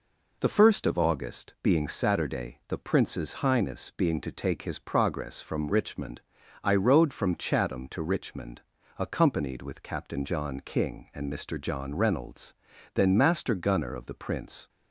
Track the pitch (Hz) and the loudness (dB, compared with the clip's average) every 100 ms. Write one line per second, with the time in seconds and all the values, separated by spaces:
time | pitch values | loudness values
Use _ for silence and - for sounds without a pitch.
0 | _ _ _ _ - - 220 208 90 85 | _ _ _ _ 0 6 6 6 0 2
1 | 82 73 62 - - _ - 82 73 - | 2 2 -4 -10 -18 _ 2 2 2 0
2 | 110 98 73 64 60 - _ - - 147 | 0 2 0 -4 -6 -12 _ -8 0 2
3 | 117 - 80 - 139 127 76 62 - - | 2 -2 -6 -2 0 2 0 -4 -12 -2
4 | 87 80 82 - 95 85 - 80 - - | 0 0 -4 -4 -2 -2 -4 -8 -2 0
5 | 107 69 58 - - 78 76 107 - - | 0 -2 -8 -12 -6 -4 0 0 0 -8
6 | 62 58 _ _ - - 101 101 104 147 | -8 -10 _ _ -20 -6 0 2 6 6
7 | 160 - 98 85 - 131 95 64 65 - | 4 2 0 0 0 0 0 -2 -8 -6
8 | 80 95 - - 58 58 _ _ _ - | -2 -2 -4 -10 -10 -12 _ _ _ -6
9 | 95 - 160 - 69 65 69 71 - 76 | -6 2 2 4 -4 -4 -8 -10 -6 -8
10 | - 71 69 80 73 67 - - 69 57 | -4 -4 -2 -2 -2 -6 -4 -2 -2 -4
11 | - 71 73 71 - 76 71 69 67 76 | -12 -6 -4 -4 -6 -4 -2 -4 -4 0
12 | 110 78 57 - - _ _ - - - | 0 0 -6 -14 -20 _ _ -20 -6 2
13 | 95 98 147 170 - 95 101 95 64 64 | 4 6 4 2 -2 0 2 0 0 -6
14 | 58 65 - 76 53 - - _ _ | -8 -10 -4 -4 -6 -14 -18 _ _